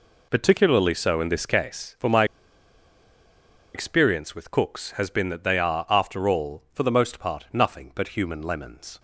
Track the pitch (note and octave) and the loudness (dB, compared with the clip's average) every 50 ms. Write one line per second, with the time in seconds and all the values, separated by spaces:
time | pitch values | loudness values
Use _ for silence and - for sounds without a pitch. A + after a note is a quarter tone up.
0 | _ _ _ _ _ _ - A#2+ - - G3 - G#3 F3 C3+ G#2+ F#2 F2 D#2+ - | _ _ _ _ _ _ -4 2 4 4 6 6 6 4 4 4 4 2 0 0
1 | - G2 E2+ E2 E2 E2+ E2+ E2 - - - G2+ - - - - - - - _ | 0 0 0 0 0 0 -2 -2 -2 0 0 -2 -2 -2 -12 -16 -16 -16 -12 _
2 | - A#2+ A#2 A2+ G#2+ G#2+ _ _ _ _ _ _ _ _ _ _ _ _ _ _ | -2 2 4 4 4 2 _ _ _ _ _ _ _ _ _ _ _ _ _ _
3 | _ _ _ _ _ _ _ _ _ _ _ _ _ _ - - - - - E3 | _ _ _ _ _ _ _ _ _ _ _ _ _ _ -14 -14 -14 -2 2 2
4 | D#3 A#2 F2+ D#2 D2+ - - E2+ - - - C#3 G#2+ - - - - - - - | 4 4 2 0 -6 -10 -14 -14 -16 -2 -2 -2 -2 -2 -6 -14 -14 -10 -6 -6
5 | G2+ F#2 _ G#2+ F#2+ F#2 F2 F2 F#2 F#2+ F#2+ F2+ F2 F2 D#2+ D#2+ E2 - G#2 G2+ | -6 -2 _ -2 -2 -2 -4 -4 -2 0 0 0 0 0 -2 -2 0 2 2 2
6 | F#2+ - - G2 F#2 G2+ F#2 E2 D2+ C#2+ D2 - _ _ _ - C3+ B2+ A#2 B2 | 2 0 -6 -2 0 0 0 0 -2 -6 -10 -14 _ _ _ -2 -2 2 2 2
7 | A#2+ - - - - F2 D#2 D2 - - - A#2 A#2+ - - - C2+ - _ - | 0 0 -4 -8 -6 -6 -6 -6 -12 -8 0 0 0 0 0 -12 -18 -14 _ -6
8 | G2 - - A2 G2 E2+ E2 D#2 D#2 E2 E2+ D2+ C2+ A#1+ A1 A#1 - - - - | -6 -6 -4 -4 -4 -4 -6 -8 -6 -6 -6 -6 -8 -14 -18 -18 -18 -18 -18 -16